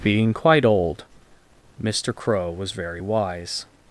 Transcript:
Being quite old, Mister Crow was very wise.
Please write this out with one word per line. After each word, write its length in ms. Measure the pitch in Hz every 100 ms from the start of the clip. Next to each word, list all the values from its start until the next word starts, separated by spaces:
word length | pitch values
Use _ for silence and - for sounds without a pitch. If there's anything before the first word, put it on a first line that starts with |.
Being 320 | 107 104 110
quite 320 | 110 160 156
old, 380 | 120 101 85 - - - _ - _ _ _ -
Mister 320 | 113 - -
Crow 400 | - - 104 87
was 200 | 85 95
very 320 | - 85 85
wise. 680 | 95 110 95 87 87 - - _ _